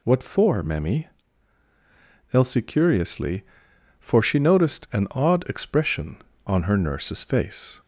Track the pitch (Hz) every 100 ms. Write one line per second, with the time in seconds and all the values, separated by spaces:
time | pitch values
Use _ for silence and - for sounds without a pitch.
0 | - - - - 208 110 82 78 73 156
1 | - _ _ _ _ _ _ _ _ _
2 | _ _ _ 127 127 123 - 151 170 110
3 | 82 - 73 95 - _ _ _ _ _
4 | - - - 147 147 190 160 - - 104
5 | 98 131 151 180 - - - 151 151 -
6 | 69 64 - _ - 95 85 101 80 71
7 | - - - 131 - - - -